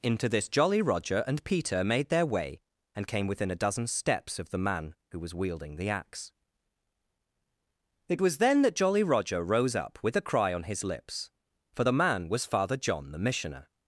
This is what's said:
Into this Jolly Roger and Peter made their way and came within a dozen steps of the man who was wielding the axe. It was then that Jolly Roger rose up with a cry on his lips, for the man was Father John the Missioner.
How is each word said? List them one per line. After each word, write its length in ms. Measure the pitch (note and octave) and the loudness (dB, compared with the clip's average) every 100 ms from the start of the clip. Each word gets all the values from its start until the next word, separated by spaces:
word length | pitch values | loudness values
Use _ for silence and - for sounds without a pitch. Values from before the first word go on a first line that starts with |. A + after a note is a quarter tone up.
Into 240 | B2 A2+ B2 | 0 0 2
this 220 | G#2+ - | 0 2
Jolly 320 | - F3+ G#3 | 2 4 2
Roger 420 | E3+ F2 - F#2+ - | 2 0 0 -2 0
and 160 | C#3+ | -4
Peter 400 | - F#3 - F#2 | -2 -2 0 0
made 260 | G2 A#2+ D3 | 0 0 0
their 160 | E3+ | 0
way 360 | D#3+ G2+ C#2+ E2+ _ _ _ | 0 -2 -4 -10 _ _ _
and 120 | - G2+ | -10 -4
came 200 | G#2+ G2 | -2 -2
within 240 | G2 F#2+ | -2 -2
a 40 | |
dozen 300 | F2+ G#2 G2+ | 0 -2 -2
steps 540 | A#2 - - A#2 - - | -4 -2 0 -2 -4 -10
of 100 | E2 | -6
the 80 | F#2 | -2
man 380 | F#2+ F2+ D#2 - _ | -2 -2 -8 -14 _
who 80 | F2 | -10
was 160 | E2 | -8
wielding 400 | E2+ F#2+ E2 D2+ | -4 -4 -4 -10
the 140 | D2+ G2 | -6 -4
axe. 420 | G2+ - - - _ _ _ _ _ _ _ _ _ _ _ _ _ _ _ _ _ _ | -4 -6 -16 -16 _ _ _ _ _ _ _ _ _ _ _ _ _ _ _ _ _ _
It 120 | F3 | 2
was 180 | F#3 C#3+ | 2 4
then 240 | A#3+ C#4+ | 4 6
that 120 | C4+ | 4
Jolly 280 | E3 F#3+ G3+ | 4 2 4
Roger 400 | G3 A#2+ G2 F2+ | 4 2 2 -2
rose 320 | E2+ A2 B2+ | 2 4 4
up 240 | A2+ D2 - | -2 -6 -4
with 160 | G#2+ G3+ | 0 0
a 100 | - | 0
cry 280 | B2+ G2 | 2 2
on 80 | F2 | 0
his 200 | E2+ G2 | -4 -4
lips, 460 | G2 D#2 - - - _ _ _ _ | -4 -6 -8 -12 -12 _ _ _ _
for 80 | - | 0
the 120 | B2 | 2
man 360 | C3 F3+ G#2 E2 | 4 2 0 -2
was 160 | A2+ | -4
Father 320 | - G#2+ F#2+ C3 | 0 0 0 -2
John 340 | - E2 C#2 | -2 -2 -4
the 80 | D2+ | -2
Missioner. 500 | A2 - D#2+ C2+ - _ | -2 -2 -6 -10 -16 _